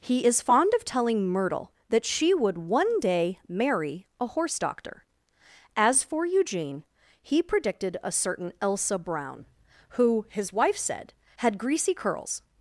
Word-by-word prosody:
He 250 -1 0
is 240 0 +6
fond 265 - +5
of 475 -1 +1
telling 230 - 0
Myrtle 185 -3 -2 0.2
that 225 0 +2
she 325 +9 +3
would 205 - +1
one 265 - +1
day 180 - 0
marry 185 - -2
a 245 - -3
horse 325 +6 -2
doctor. - - -7 0.7
As 235 +5 +6
for 320 +1 -3
Eugene, 180 - -1 0.4
he 310 +4 +1
predicted 260 - -2
a 190 - -5
certain 180 -1 -1
Elsa 200 0 0
Brown, 160 -6 -8 0.5
who, 230 -3 +2
his 205 -3 -5
wife 375 - +2
said, - - -4 0.2
had 230 -5 0
greasy 310 - +1
curls. - - -4
225 Hz, 150 wpm, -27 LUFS, 185-295 Hz, 0.7 s, is